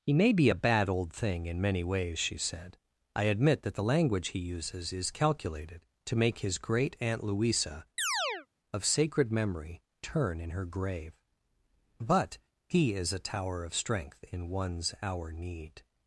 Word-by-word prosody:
"He 145 Hz, -, +3 dB
may 205 Hz, +11 st, +7 dB
be 155 Hz, -10 st, +7 dB
a -, -, +7 dB
bad 110 Hz, -4 st, +4 dB
old 90 Hz, -3 st, -1 dB
thing 90 Hz, -7 st, -3 dB
in 85 Hz, +1 st, -5 dB
many 95 Hz, -3 st, +1 dB
ways," 90 Hz, -2 st, -2 dB
she -, -, 0 dB
said; 90 Hz, +2 st, -4 dB, 0.4 s
"I 100 Hz, -, 0 dB
admit 120 Hz, +8 st, +4 dB
that 105 Hz, -4 st, -4 dB
the 100 Hz, -, -2 dB
language 125 Hz, -, +3 dB
he -, -, -5 dB
uses 90 Hz, -1 st, -5 dB
is 90 Hz, -1 st, -2 dB
calculated 85 Hz, -, -2 dB, 0.2 s
to 125 Hz, -, -2 dB
make 115 Hz, 0 st, +3 dB
his 95 Hz, -5 st, -1 dB
great 120 Hz, +6 st, 0 dB
aunt 115 Hz, -2 st, -1 dB
Louisa, 105 Hz, +2 st, +1 dB, 0.9 s
of 105 Hz, -1 st, -3 dB
sacred 150 Hz, -4 st, +4 dB
memory, 90 Hz, -7 st, -3 dB, 0.2 s
turn 85 Hz, -2 st, -1 dB
in 85 Hz, 0 st, -8 dB
her 95 Hz, +2 st, -5 dB
grave! 90 Hz, -3 st, -6 dB, 0.8 s
But -, -, +2 dB, 0.3 s
he 155 Hz, -, +4 dB
is 90 Hz, -3 st, -1 dB
a 95 Hz, -, -4 dB
tower 90 Hz, -1 st, -4 dB
of 85 Hz, 0 st, -10 dB
strength -, -, -2 dB
in 90 Hz, -2 st, -7 dB
one's 90 Hz, -3 st, -3 dB
hour 90 Hz, -5 st, -5 dB
need." 80 Hz, -1 st, -11 dB
95 Hz, 170 wpm, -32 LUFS, 85-115 Hz, 0.9 s, may